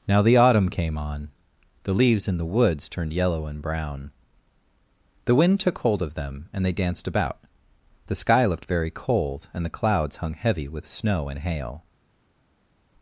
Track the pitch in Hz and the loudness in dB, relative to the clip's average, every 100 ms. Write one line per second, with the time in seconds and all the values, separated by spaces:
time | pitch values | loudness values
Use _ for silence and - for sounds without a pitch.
0 | - 101 104 120 123 110 92 - 82 76 | 2 4 6 6 6 4 2 0 -2 -2
1 | 76 73 73 _ _ _ _ _ - 98 | -4 -6 -8 _ _ _ _ _ -4 2
2 | 127 110 - 87 82 104 113 78 - - | 4 2 0 -2 0 2 2 0 -6 -6
3 | 80 82 90 82 76 76 76 80 78 69 | -4 0 0 0 -4 -6 -4 -4 -4 -8
4 | 71 _ _ _ _ _ _ _ _ _ | -12 _ _ _ _ _ _ _ _ _
5 | _ _ - 123 175 190 - - 120 101 | _ _ 2 4 4 4 0 0 0 0
6 | 80 78 71 69 82 98 92 90 90 87 | -2 -4 -8 -8 -8 -2 0 0 -2 -2
7 | - 101 80 - _ _ _ _ _ _ | -2 -2 -2 -6 _ _ _ _ _ _
8 | - 104 - 117 117 85 - 87 82 - | -4 -2 4 4 4 0 -2 -2 -2 -4
9 | - 113 73 71 - 87 85 - 92 92 | -2 0 0 -6 -10 -6 -6 -2 0 2
10 | 76 - 80 80 120 90 71 78 - - | 0 -4 -6 -2 -2 -2 -4 -8 -4 -2
11 | 110 92 71 69 82 80 60 71 _ _ | 0 0 -2 -6 -4 -4 -6 -10 _ _
12 | _ _ _ _ _ _ _ _ _ _ | _ _ _ _ _ _ _ _ _ _